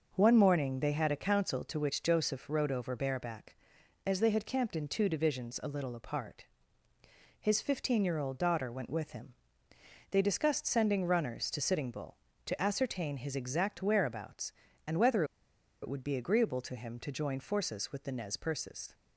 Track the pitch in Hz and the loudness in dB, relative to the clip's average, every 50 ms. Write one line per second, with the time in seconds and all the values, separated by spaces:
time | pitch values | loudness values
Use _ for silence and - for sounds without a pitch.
0 | _ _ - - 196 226 240 226 208 190 180 160 143 135 131 131 139 147 147 156 | _ _ 2 6 6 8 8 8 8 8 6 6 2 0 0 0 0 0 0 0
1 | 160 151 147 - - 190 208 202 196 - - 123 - - - 151 147 143 - - | 0 0 0 0 0 2 2 2 2 0 -2 -4 -4 -4 -2 -2 0 0 -2 0
2 | - 165 170 165 151 - 143 127 - - 151 156 151 139 135 127 117 127 127 110 | 2 2 2 4 2 -2 -4 -6 -6 -2 0 0 0 0 0 -2 -2 -4 -4 -2
3 | 135 135 135 123 - 120 113 104 - - - _ _ _ _ - _ _ _ _ | -2 -2 -2 -4 -4 -8 -8 -10 -12 -20 -20 _ _ _ _ -20 _ _ _ _
4 | _ 196 190 185 214 226 208 220 - - - 262 254 220 - 160 151 147 - - | _ -2 0 2 2 2 2 0 -2 -2 -2 -2 -2 0 -2 -4 -4 -4 0 0
5 | 214 190 160 143 156 156 127 127 120 117 123 - - 147 135 147 135 127 120 120 | 0 0 2 2 2 0 0 0 -6 -8 -8 -6 -6 -6 -4 -4 -4 -4 -6 -8
6 | - - - 139 113 82 - - - _ _ _ _ _ _ _ _ _ _ _ | -8 -6 -6 -6 -6 -6 -14 -20 -20 _ _ _ _ _ _ _ _ _ _ _
7 | - - - - - - _ _ - 214 208 - - - 277 - - - 247 220 | -20 -20 -20 -20 -20 -20 _ _ 0 0 0 0 0 -2 -2 -2 0 0 2 2
8 | 196 180 165 156 143 135 135 131 180 175 170 151 135 120 117 131 131 - 143 160 | 2 2 0 0 0 -2 -2 0 0 2 2 2 0 -2 -4 -6 -6 -2 -2 -2
9 | 151 - - 117 - 131 120 _ _ _ _ _ _ _ - - - - - - | -2 -2 -8 -12 -12 -14 -20 _ _ _ _ _ _ _ -20 -20 -20 -20 -20 -20
10 | - _ - 196 185 202 180 - - 302 277 - - - - 233 220 214 202 190 | -10 _ 2 2 4 2 2 2 2 2 2 0 -4 0 2 2 4 4 2 2
11 | 185 170 180 175 156 123 117 117 - - - 147 - - 190 160 135 123 117 107 | 2 2 2 2 2 0 -4 -4 -6 -6 -4 -4 0 0 0 0 0 -4 -4 -6
12 | 87 - - _ _ _ _ _ _ - 190 - 170 208 196 - 262 233 - 185 | -10 -10 -14 _ _ _ _ _ _ -6 -2 0 0 0 2 0 -2 -2 -2 -4
13 | 170 151 143 127 117 143 131 139 123 127 127 160 190 208 - - 190 202 214 208 | -4 -2 -4 -4 -6 -4 -4 -4 -4 -2 0 0 0 0 -4 -4 0 2 2 2
14 | 160 123 113 110 98 - - - - - _ _ _ _ _ _ _ - 160 165 | 2 0 -2 -6 -10 -10 -12 -12 -12 -12 _ _ _ _ _ _ _ -4 0 4
15 | 226 254 - 208 160 - _ _ _ _ _ _ _ _ _ _ - - 135 135 | 4 4 4 2 0 0 _ _ _ _ _ _ _ _ _ _ -8 -6 -6 -4
16 | 127 143 143 127 120 - 123 120 120 - 127 127 - - 131 110 123 117 117 120 | -2 -2 -2 -2 0 2 4 4 4 2 0 -4 -4 -6 -10 -8 -6 -8 -8 -6
17 | - 151 135 - 151 143 135 131 - - 208 208 190 - 110 98 - - - 135 | -8 -8 -4 -2 -2 -2 -2 -4 -4 -2 -2 -2 -2 -2 -6 -6 -8 -8 -8 -8
18 | _ 143 131 123 110 101 - - - 160 156 - - - - - - - - _ | _ -6 -6 -4 -6 -6 -8 -4 -4 -4 -4 -4 -6 -10 -12 -14 -14 -14 -16 _
19 | _ _ _ | _ _ _